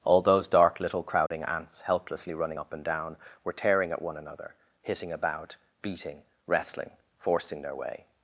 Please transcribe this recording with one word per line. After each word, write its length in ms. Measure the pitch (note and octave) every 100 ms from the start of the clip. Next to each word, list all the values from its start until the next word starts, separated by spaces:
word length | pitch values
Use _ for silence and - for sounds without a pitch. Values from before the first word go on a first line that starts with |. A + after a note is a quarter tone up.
All 180 | - F#2
those 260 | F#2 F#2+ F2
dark 320 | F2 E2+ -
little 240 | F2+ F2+
crowding 400 | E2 E2+ D#2 D#2+
ants, 380 | C#2 E2 D#2+ -
helplessly 520 | - F2+ - D#2+ -
running 260 | D#2+ D#2+ D#2
up 140 | D2+
and 140 | D#2
down, 320 | D2+ D#2+ D#2+ D#2+ - -
were 100 | F2+
tearing 380 | - G#2+ G2 F2
at 100 | E2
one 140 | E2
another, 400 | D2+ D2+ D2+ - _ _ _
hitting 300 | - G2+ F2+
about, 460 | D#2+ D#2+ D#2 D#2+ - _ _
beating, 420 | G#2 F2 D#2 D2 _ _ -
wrestling, 440 | E2+ - - - _ _ _
forcing 460 | - E2+ - D#2
their 120 | C#2+
way. 300 | C2+ B1 - _ _